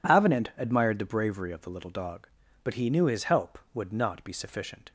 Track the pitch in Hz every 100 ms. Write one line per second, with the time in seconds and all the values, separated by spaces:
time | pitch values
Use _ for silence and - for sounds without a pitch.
0 | - 175 208 127 110 - 120 123 117 104
1 | 98 110 107 95 90 85 - 90 87 92
2 | 90 87 - _ _ _ - 117 120 156
3 | 165 110 - 156 87 - _ 120 95 107
4 | 113 85 98 90 - 104 98 - -